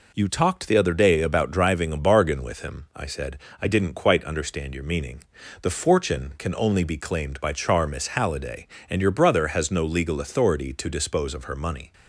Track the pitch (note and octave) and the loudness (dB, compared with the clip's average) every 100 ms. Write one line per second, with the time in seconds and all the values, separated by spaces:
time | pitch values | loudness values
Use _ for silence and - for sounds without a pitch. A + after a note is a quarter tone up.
0 | _ - G2 - E3+ F3+ - G#2+ F2+ E2 | _ -2 -2 2 2 0 2 4 4 4
1 | G2+ D#2+ D#2 E2 C2 F2+ F#2 F2+ E2 D2+ | 4 6 2 0 0 2 2 2 -2 0
2 | D#2+ G#2+ E2 C#2 A#1+ - D2 C#2 D2 - | 4 6 4 -2 -6 -10 -12 -12 -16 -14
3 | C#2+ - C#2 - - - G2+ G#2 F2+ - | -10 -8 -8 -10 -18 -6 0 2 0 2
4 | G#2 F2 - D#2 C#2+ - C#2 C2 C#2 E2+ | 4 4 2 -6 -6 -8 -8 -8 -4 -4
5 | C2 B1 - - - - F#2 - D#3+ F#3 | -4 -12 -20 -20 -20 -6 -4 0 4 4
6 | - C2+ C2 - G2 - A2 G2 E2 D#2 | 2 -4 -4 -6 -6 0 2 2 0 -4
7 | - E2+ C#2+ C#2 D2 C#2 - F2+ D2+ C2+ | -4 -4 -4 -6 -6 -4 0 2 2 -4
8 | - - G#2+ C#2+ B1 A1+ - - - F2+ | -4 -2 -2 -2 -8 -12 -16 -20 -6 0
9 | G2 G2+ E3+ F2+ D#2 F2+ D#2 F2+ D#2+ E2+ | 2 4 4 4 0 0 0 0 0 0
10 | E2+ D2+ C#2+ - A2+ D2 C2+ C2 E2 D2 | -2 -4 -4 0 2 2 -4 -6 -6 -6
11 | - E2 C#2+ D2 - C#2 E2 D#2 - _ | -4 -2 -4 -8 -10 -6 -6 -6 -12 _